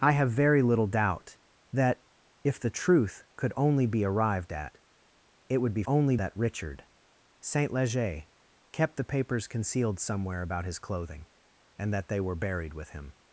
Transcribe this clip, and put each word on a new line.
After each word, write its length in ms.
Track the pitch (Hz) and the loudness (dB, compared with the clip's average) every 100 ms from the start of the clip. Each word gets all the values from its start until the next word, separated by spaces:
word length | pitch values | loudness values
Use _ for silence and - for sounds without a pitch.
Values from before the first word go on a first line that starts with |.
I 100 | 139 | 4
have 180 | 143 135 | 4 2
very 320 | 117 147 147 | 4 6 6
little 240 | 123 117 107 | 6 4 2
doubt 500 | 110 104 87 - - _ _ _ | 2 0 0 -8 -20 _ _ _
that, 320 | 127 127 - _ _ _ _ | 0 2 0 _ _ _ _
if 160 | 139 - | -4 -2
the 120 | 117 | -4
truth 520 | - - 175 104 - - | -2 4 4 4 -4 -20
could 180 | - 123 | -6 -4
only 300 | - 147 143 | 0 2 4
be 180 | 123 110 | 2 2
arrived 480 | 98 101 110 98 87 | 2 2 2 0 -4
at, 280 | 78 71 _ _ _ _ _ _ _ _ | -8 -10 _ _ _ _ _ _ _ _
it 120 | 131 | -2
would 160 | 123 | 0
be 80 | 104 104 | -2 0
only 300 | 147 143 123 | 2 2 2
that 180 | 95 98 | -2 -2
Richard 500 | 113 - 78 69 - _ _ _ _ _ | -4 -4 -10 -12 -18 _ _ _ _ _
Saint 320 | - 147 143 | -4 -2 0
Leger 520 | 127 127 127 110 76 - _ _ _ _ | 0 0 0 -2 -4 -12 _ _ _ _
kept 240 | - 156 - | -2 -2 -2
the 80 | |
papers 420 | 127 139 127 120 - | -4 -2 0 -4 -4
concealed 540 | 117 107 127 117 95 | -6 -4 -2 -2 -2
somewhere 420 | - 101 95 90 | -4 -4 -4 -4
about 240 | 87 87 90 | -4 -4 -6
his 140 | 85 | -8
clothing, 480 | - 92 85 78 76 _ _ _ _ - | -6 -6 -6 -12 -18 _ _ _ _ -6
and 160 | 104 | -2
that 140 | 101 98 | -2 -2
they 120 | 101 | -4
were 140 | 92 | -2
buried 400 | 87 98 90 80 | -2 -4 -4 -6
with 160 | 76 76 | -10 -12
him." 240 | 76 71 - _ | -14 -14 -18 _